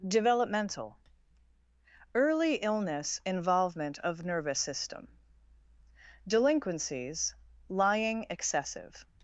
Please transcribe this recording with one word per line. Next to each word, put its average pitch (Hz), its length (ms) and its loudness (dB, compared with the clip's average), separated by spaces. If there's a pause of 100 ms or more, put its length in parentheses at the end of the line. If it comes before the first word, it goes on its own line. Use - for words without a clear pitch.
Developmental: 208 880 0 (1160)
Early 311 400 4
illness 202 680 -2
involvement 180 760 0
of 170 260 -4
nervous 156 340 -2
system. - 600 -8 (1080)
Delinquencies: 185 1080 0 (320)
Lying 214 640 0
excessive. - 760 -6 (180)